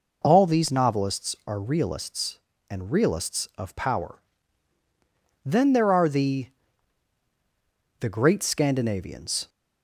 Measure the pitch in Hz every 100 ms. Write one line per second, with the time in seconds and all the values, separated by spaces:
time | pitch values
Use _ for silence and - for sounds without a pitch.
0 | _ _ 143 175 185 160 160 131 127 107
1 | 98 - - - - 104 101 160 104 69
2 | - - - - _ _ _ 95 92 165
3 | 196 82 - - - - 92 - 135 110
4 | 82 - _ _ _ _ _ _ _ _
5 | _ _ _ _ 135 202 277 254 214 185
6 | 165 143 139 135 127 _ _ _ _ _
7 | _ _ _ _ _ _ _ _ _ _
8 | 117 101 139 202 - - 143 131 113 98
9 | 90 64 82 - - _ _ _